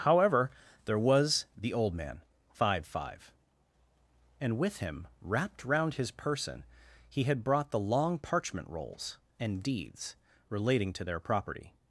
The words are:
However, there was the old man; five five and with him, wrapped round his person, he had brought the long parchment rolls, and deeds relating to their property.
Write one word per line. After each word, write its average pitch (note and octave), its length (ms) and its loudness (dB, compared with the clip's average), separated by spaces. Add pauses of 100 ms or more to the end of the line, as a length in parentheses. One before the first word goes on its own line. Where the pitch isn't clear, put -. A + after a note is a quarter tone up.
However, D#3 500 6 (340)
there G#2+ 140 2
was C#3 460 4 (120)
the G#2 160 -4
old G#2+ 200 2
man; D2+ 280 -6 (320)
five G2+ 320 0
five - 480 -10 (1080)
and A#2 160 0
with F#3+ 200 -2
him, D#2+ 300 -6 (140)
wrapped B2 420 -2
round D3+ 300 0
his B2 160 -4
person, - 540 -6 (440)
he C#3 160 -2
had B2+ 200 0
brought C#3 260 2
the A2 100 0
long C#3 380 0
parchment - 500 -4
rolls, - 520 -10 (200)
and G#2 220 -2
deeds F#2+ 540 -6 (340)
relating G#2+ 440 2
to F#2+ 100 -8
their F2 160 -4
property. - 540 -4 (160)